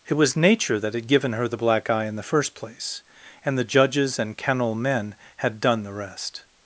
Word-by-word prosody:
It 155 - 0
was 145 -3 +4
nature 185 - +4
that 105 +2 -4
had 115 -1 -5
given 140 -2 +3
her 120 +2 -1
the 120 0 -6
black 115 0 +1
eye 110 -1 +1
in 110 0 -6
the 105 - -8
first 145 +7 0
place - - -8 0.4
and 140 -2 0
the 125 - +1
judges 135 +2 +3
and 110 -1 -4
kennel 125 -4 0
men 115 -4 -2 0.2
had 110 0 -3
done 115 -4 +2
the 100 -1 -11
rest. 100 -2 -8
120 Hz, 215 wpm, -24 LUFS, 110-135 Hz, 0.4 s, was